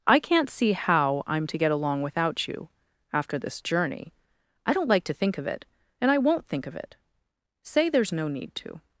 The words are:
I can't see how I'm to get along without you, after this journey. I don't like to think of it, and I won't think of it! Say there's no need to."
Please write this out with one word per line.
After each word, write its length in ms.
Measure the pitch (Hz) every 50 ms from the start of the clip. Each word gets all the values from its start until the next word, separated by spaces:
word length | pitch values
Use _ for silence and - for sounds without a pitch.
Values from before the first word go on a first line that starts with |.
| _
I 120 | - 233 302
can't 300 | - - 339 339 294 247
see 240 | - - 247 214 190
how 500 | - - - 175 156 143 139 139 139 -
I'm 180 | - 156 156 156
to 120 | 151 - 156
get 120 | 165 156
along 300 | 151 147 147 147 143 143
without 460 | 143 143 _ 170 165 165 - - -
you, 220 | - - - - - _ _ _ _ _ _ _ _ -
after 240 | 151 147 - 147
this 240 | 139 - - - -
journey. 520 | _ - 165 170 175 143 - - - - _ _ _ _ _ _ _ _ _ _ _
I 80 | - 294
don't 160 | 381 349 254
like 140 | 214 185 _
to 80 | - 147
think 240 | _ 196 196 185
of 80 | - 139
it, 200 | - - - - _ _ _ _ _ _ _
and 100 | 240 262
I 80 | 277
won't 300 | 285 247 294 339 320 -
think 180 | _ - 139 -
of 100 | - 165
it! 200 | - - _ - _ _ _ _ _ _ _ _ _ _ _ _ _ _
Say 240 | - - 302 320
there's 240 | 339 302 262 214 -
no 160 | 170 160 156
need 280 | 151 143 127 - - _
to." 260 | - - 50 50 165 _ _ _ _